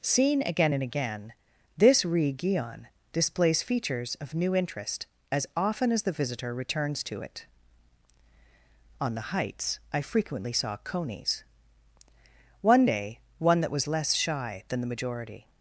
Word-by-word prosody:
Seen 275 +2 +4
again 165 - +2
and 140 -1 0
again, 120 -4 -4 0.4
this 245 -1 +8
re 165 -4 +1
gion 135 -6 -3 0.3
displays 165 0 +3
features 130 - -2
of 145 +2 -10
new 180 +3 0
interest 175 - -3 0.2
as 140 0 0
often 215 +6 +1
as 225 -2 +1
the 195 - 0
visitor 125 -5 -4
returns 145 +3 -2
to - - -7
it. - - -11 1.6
On 115 - -1
the 110 0 -7
heights - - -2
I - - 0
frequently 145 - -2
saw 105 -2 0
conies. 155 - -3 1.2
One 245 +5 +8
day 105 - 0 0.2
one 170 +1 +5
that 155 - -2
was 145 -2 0
less 155 -1 +2
shy 120 - -1
than 125 -1 -2
the 120 - -4
majority. 120 -2 -7
145 Hz, 140 wpm, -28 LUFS, 120-180 Hz, 1.6 s, this